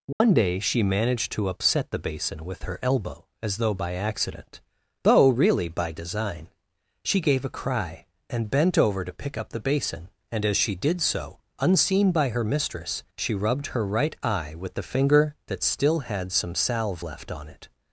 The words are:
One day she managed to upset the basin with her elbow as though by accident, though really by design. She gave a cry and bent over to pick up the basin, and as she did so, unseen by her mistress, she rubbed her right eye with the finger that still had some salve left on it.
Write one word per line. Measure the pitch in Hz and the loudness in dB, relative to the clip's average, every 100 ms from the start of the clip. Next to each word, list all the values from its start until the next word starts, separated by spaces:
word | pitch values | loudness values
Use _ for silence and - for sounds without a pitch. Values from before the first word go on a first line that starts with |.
| - | -10
One | 135 240 | 2 6
day | 143 95 90 | 6 4 0
she | - 120 | 0 2
managed | 101 98 117 123 - | 2 2 2 0 -4
to | - 98 | -2 -2
upset | 92 - - - | 0 0 0 -2
the | - | -4
basin | 82 78 - 78 | -4 -6 -6 -6
with | 85 90 | -8 -6
her | - - | -6 -2
elbow | 127 135 87 73 _ _ | 0 0 -2 -10 _ _
as | 110 101 | -6 -2
though | 113 | -2
by | 98 87 | 0 -2
accident, | 90 107 - - - - - _ _ _ _ | -2 -2 -2 -6 -6 -14 -20 _ _ _ _
though | 196 233 135 | 4 6 6
really | 120 190 131 85 | 6 2 2 0
by | 85 85 | -2 -4
design. | 82 85 104 110 80 78 _ _ _ _ _ | -4 -6 -4 -4 -6 -12 _ _ _ _ _
She | - 196 | -2 0
gave | 151 131 | 2 2
a | 127 | 0
cry | - - 123 85 82 _ _ _ | -4 -2 -2 -2 -8 _ _ _
and | 120 110 | -4 0
bent | 135 175 170 | 2 4 4
over | 113 98 | 4 2
to | - | -4
pick | - 147 - | -6 -6 -6
up | - | -6
the | 113 | -4
basin, | 131 147 - 82 85 _ _ | -2 -2 -2 -8 -12 _ _
and | 110 | -2
as | 104 101 | 0 2
she | - | 0
did | 92 143 180 | 0 0 0
so, | - 92 69 - _ _ | 0 -2 -6 -14 _ _
unseen | 147 190 - 190 196 | 4 4 4 4 4
by | 165 135 | 2 0
her | 113 | 0
mistress, | 107 151 - 95 82 - - | 0 0 -2 -6 -8 -8 -10
she | - - | -8 -4
rubbed | 101 104 139 139 | 0 0 -2 -2
her | 123 | -2
right | 101 107 151 - | 0 0 0 -2
eye | 120 98 73 | -2 -2 -4
with | 80 92 | -8 -6
the | - | -6
finger | - 131 139 147 151 - - | -4 0 4 4 4 -4 -8
that | 98 | -2
still | - - 143 165 | -2 0 0 0
had | 123 101 92 | -2 -4 -2
some | - 110 | -2 -2
salve | 101 - 117 110 87 | -2 -2 0 -2 -4
left | 82 - - | -8 -10 -8
on | 71 76 | -8 -10
it. | 73 - _ _ | -14 -20 _ _